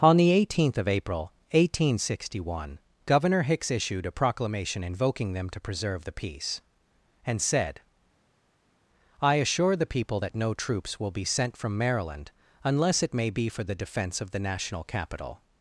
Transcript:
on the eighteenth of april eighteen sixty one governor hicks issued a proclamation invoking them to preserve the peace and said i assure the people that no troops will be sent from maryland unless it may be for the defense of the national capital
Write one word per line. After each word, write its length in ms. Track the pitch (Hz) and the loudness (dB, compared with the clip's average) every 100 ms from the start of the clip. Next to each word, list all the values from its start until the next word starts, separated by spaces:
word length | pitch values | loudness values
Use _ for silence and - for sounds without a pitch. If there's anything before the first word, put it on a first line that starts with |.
on 160 | 160 170 | 10 10
the 140 | 175 | 8
eighteenth 480 | 185 208 - 151 117 | 6 4 2 2 2
of 80 | 95 | 0
april 440 | 98 - 85 78 _ _ | 0 0 -4 -6 _ _
eighteen 480 | 160 175 - 156 110 | 4 4 2 2 2
sixty 440 | - 110 - 95 | -2 -6 -6 -6
one 360 | 85 82 76 71 _ _ | -4 -6 -8 -12 _ _
governor 380 | - 143 175 185 | 2 4 4 2
hicks 260 | 139 165 - | 2 0 0
issued 380 | 120 - 95 90 | -2 -2 -4 -4
a 40 | |
proclamation 720 | - 131 - 110 107 90 104 | 0 0 0 -2 -2 -4 -4
invoking 500 | 87 90 131 - 104 | -6 0 -2 0 -4
them 140 | 92 92 | -4 -6
to 80 | - | -8
preserve 480 | - 90 104 92 | -8 -4 -4 -4
the 80 | 85 | -8
peace 480 | - 95 71 - - _ _ _ _ _ _ - | -8 -8 -8 -8 -8 _ _ _ _ _ _ -6
and 140 | 110 | -2
said 400 | - 143 82 - _ _ _ _ _ _ _ _ _ _ _ _ _ _ | 0 0 -2 -8 _ _ _ _ _ _ _ _ _ _ _ _ _ _
i 220 | 143 147 | 2 2
assure 320 | 127 - 180 | 2 2 2
the 180 | 190 - | 2 0
people 280 | 131 113 104 | -2 -2 -2
that 160 | 95 | -2
no 180 | 110 113 | -2 -2
troops 480 | 107 - 107 - - | -2 -4 -4 -4 -6
will 100 | 104 | -6
be 140 | 95 | -4
sent 320 | 92 - 123 - | -4 -2 -2 -4
from 220 | 117 104 | -4 0
maryland 520 | 120 120 85 73 71 _ _ _ | 0 0 -4 -10 -14 _ _ _
unless 400 | 135 139 175 175 | 0 2 2 2
it 120 | 165 | 0
may 160 | 127 113 | 0 -2
be 180 | 104 113 | -2 -4
for 160 | - | -4
the 100 | 98 | -6
defense 460 | 98 98 - 92 - | -6 -6 -4 -4 -6
of 120 | 95 | -6
the 60 | 98 | -4
national 460 | 98 92 - 87 | -4 -4 -6 -8
capital 560 | - 104 - 80 67 - _ _ | -6 -6 -6 -8 -12 -14 _ _